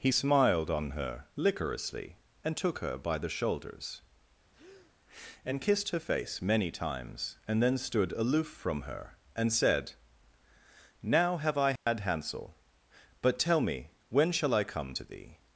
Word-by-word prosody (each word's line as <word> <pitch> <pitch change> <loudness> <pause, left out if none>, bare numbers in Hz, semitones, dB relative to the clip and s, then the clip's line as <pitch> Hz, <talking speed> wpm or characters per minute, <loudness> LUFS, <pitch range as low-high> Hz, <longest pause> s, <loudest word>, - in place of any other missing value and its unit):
He 130 - +4
smiled 130 - +5
on 75 -2 -1
her 65 -4 -6
licorously, - - -1 0.3
and 155 0 -2
took 180 -3 -1
her - - -3
by - - -2
the - - -4
shoulders, - - -4 1.4
and 135 +1 -3
kissed 205 +2 +2
her 170 - 0
face 155 - -2
many 100 -2 +2
times, 65 -5 -5
and 110 +2 +2
then 130 +1 +4
stood 115 -8 0
aloof 150 +8 +1
from 75 0 -4
her, - - -10 0.2
and 115 0 +2
said: 115 - +3 1.1
"Now 175 0 +4
have 155 -1 0
I 140 -1 +4
had 115 -4 -1
hansel: 85 -6 -4 0.6
but 125 0 +3
tell 170 -2 +4
me, 65 -1 -3 0.2
when 150 +8 +4
shall 145 -6 +2
I 105 - +4
come 70 -4 -6
to - - -4
thee?" - - -16
125 Hz, 150 wpm, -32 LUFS, -, 1.4 s, smiled